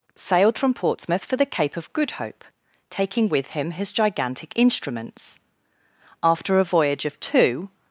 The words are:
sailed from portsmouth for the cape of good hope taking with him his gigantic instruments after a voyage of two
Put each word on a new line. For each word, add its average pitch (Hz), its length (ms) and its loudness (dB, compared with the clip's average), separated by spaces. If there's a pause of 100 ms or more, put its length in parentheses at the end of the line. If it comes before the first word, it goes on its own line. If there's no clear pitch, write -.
(140)
sailed 196 420 2
from 262 160 0
portsmouth - 520 -2
for 254 120 -4
the 277 80 2
cape - 320 -4
of - 160 -12
good 302 180 -2
hope - 320 -10 (460)
taking 196 400 0
with 139 220 -2
him 156 200 -4
his 180 200 -8
gigantic 151 640 -2
instruments 131 840 -2 (840)
after 170 360 2
a 190 60 4
voyage 151 400 0
of 147 140 -6
two 170 500 0 (200)